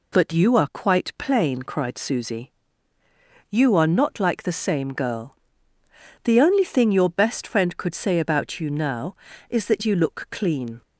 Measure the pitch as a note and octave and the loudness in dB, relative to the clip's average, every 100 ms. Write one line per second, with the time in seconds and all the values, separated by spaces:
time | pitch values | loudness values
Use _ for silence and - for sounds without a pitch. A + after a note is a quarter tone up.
0 | _ F#3+ - E3 G#3 B3 D3 - G#3 F#3 | _ 0 2 2 4 4 0 -2 0 0
1 | - - - C4 D3+ C3 B2 - B2 - | -2 -10 -2 0 0 -2 -6 -4 -6 -6
2 | - B2+ A2+ A2+ B2 _ _ _ _ _ | -4 -4 -4 -10 -10 _ _ _ _ _
3 | _ _ _ _ _ G#3+ C4 F#3 D#3+ F#3 | _ _ _ _ _ 2 4 4 4 2
4 | D4 - F#3 - - E3 - D3 C3+ C3 | 0 0 -2 -2 -6 -4 -4 -2 -4 -4
5 | B2+ A#2 A#2+ _ _ _ _ _ _ _ | -4 -4 -10 _ _ _ _ _ _ _
6 | - _ - A3+ D#4+ G4+ F#4 C4 A3+ F#3+ | -20 _ 2 4 6 4 2 2 4 4
7 | F3+ - A3 - - A3 F3+ - F3 - | 2 2 -2 -2 -4 0 0 -2 -8 -4
8 | G#3 F3 D#3 D3 - - D#3 D3 D3+ A#2+ | -2 0 0 -2 -2 -8 -6 -4 -4 -4
9 | D3 - - - _ A#3+ - A#3 A3 F#3+ | -8 -10 -20 -20 _ -4 0 -2 0 0
10 | E3+ - - - F#3+ D3 A#2+ A#2 _ | 0 -2 -14 -4 -2 -2 -6 -10 _